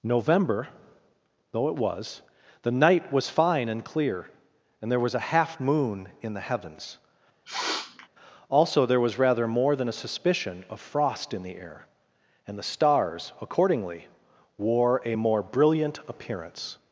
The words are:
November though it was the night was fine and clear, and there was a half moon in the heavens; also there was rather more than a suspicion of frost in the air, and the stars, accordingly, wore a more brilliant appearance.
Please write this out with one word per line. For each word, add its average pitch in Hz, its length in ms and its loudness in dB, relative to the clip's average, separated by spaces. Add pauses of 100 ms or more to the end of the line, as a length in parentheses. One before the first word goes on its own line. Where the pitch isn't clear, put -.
November 120 640 2 (840)
though 120 160 -2
it 165 80 -2
was 104 460 -4 (400)
the 120 100 0
night 156 400 4
was 139 180 2
fine 160 400 2
and 110 160 -6
clear, 113 440 -4 (520)
and 113 100 -2
there 123 80 2
was 120 140 0
a 120 160 -4
half 160 320 0
moon 123 480 0 (100)
in 110 140 -6
the 98 80 -8
heavens; 92 560 -8 (1500)
also 147 360 4
there 123 160 4
was 117 160 0
rather 123 300 2
more 123 280 0
than 127 140 -4
a - 140 -10
suspicion 98 680 -4
of 107 100 -12
frost - 540 -4
in 95 80 -6
the 92 140 -12
air, 87 320 -16 (580)
and 104 100 -10
the 101 160 -8
stars, 110 720 2
accordingly, 110 680 0 (500)
wore 120 460 2
a 117 100 -2
more 110 280 2
brilliant 151 680 2
appearance. - 680 -10 (120)